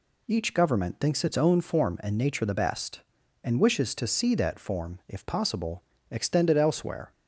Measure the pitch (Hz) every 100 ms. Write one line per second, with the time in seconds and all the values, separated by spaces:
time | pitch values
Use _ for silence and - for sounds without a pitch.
0 | _ _ - 220 - - 170 113 90 -
1 | 147 143 165 - 160 175 - 165 110 87
2 | 101 107 139 - 104 98 95 - - -
3 | _ _ _ _ 127 120 226 - 117 -
4 | 117 - 240 214 87 - - 92 85 90
5 | - 98 - 175 220 92 85 85 _ _
6 | _ 113 - 175 170 147 156 - - -
7 | - _